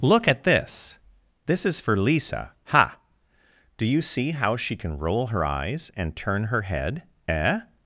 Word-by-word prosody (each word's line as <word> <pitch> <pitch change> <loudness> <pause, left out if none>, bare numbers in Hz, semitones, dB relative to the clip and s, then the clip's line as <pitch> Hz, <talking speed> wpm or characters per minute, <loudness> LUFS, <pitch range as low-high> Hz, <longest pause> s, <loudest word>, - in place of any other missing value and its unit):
Look 225 +2 +5
at - - +4
this! - - +2 0.5
This 170 +4 +2
is 190 -6 +2
for 110 - +1
Lisa, 140 +9 +1
ha! - - +5 0.8
Do - - -2
you 140 +8 +2
see 140 -2 +1
how 120 -8 0
she 115 0 -2
can 80 -6 -8
roll 105 - -1
her 105 -9 -1
eyes 70 - -3
and 80 -4 -5
turn 100 +4 -2
her 110 0 -1
head, 95 - -5 0.2
eh? 80 - +1
110 Hz, 170 wpm, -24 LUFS, -, 0.8 s, Look